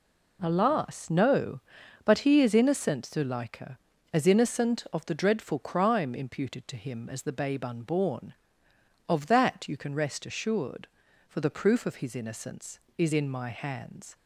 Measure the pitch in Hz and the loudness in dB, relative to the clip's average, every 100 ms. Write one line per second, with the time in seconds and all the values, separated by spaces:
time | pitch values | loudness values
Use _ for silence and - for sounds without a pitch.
0 | _ _ _ _ 170 170 240 302 - - | _ _ _ _ 0 2 4 2 -2 -10
1 | - 165 240 214 101 - _ - - - | 0 4 6 4 0 -8 _ -20 -20 -4
2 | - 214 285 294 254 214 262 277 - 139 | 2 4 6 6 6 6 4 2 -2 -2
3 | - 160 135 123 117 - - 127 _ _ | -4 -4 -2 -4 -6 -12 -16 -16 _ _
4 | _ 165 151 208 240 - 233 233 - 165 | _ 2 6 6 4 2 0 0 -4 -8
5 | - 160 190 220 - 156 - 175 202 233 | -4 0 2 0 -2 -6 -2 0 2 2
6 | 139 120 131 - 131 127 - 117 139 117 | -2 -4 -8 -6 -6 -8 -12 -12 -10 -10
7 | 117 131 - 131 143 135 123 117 117 180 | -10 -8 -8 -4 -4 -4 -6 -10 -4 -2
8 | 190 120 - - _ _ _ _ _ _ | -2 -4 -12 -20 _ _ _ _ _ _
9 | - 165 147 240 254 - - 147 147 143 | -2 -2 4 4 4 -2 -10 -8 -6 -2
10 | 147 - - - 220 220 131 - - _ | -4 -4 -10 -6 -2 -2 -4 -8 -16 _
11 | _ _ _ - 147 - 196 240 175 - | _ _ _ -2 -2 2 2 2 0 -6
12 | 131 127 113 113 - - - - _ - | -8 -6 -8 -10 -12 -12 -16 -20 _ -2
13 | 165 151 139 131 120 107 147 127 113 - | 2 2 0 -4 -6 -6 -8 -8 -12 -16
14 | - - | -20 -20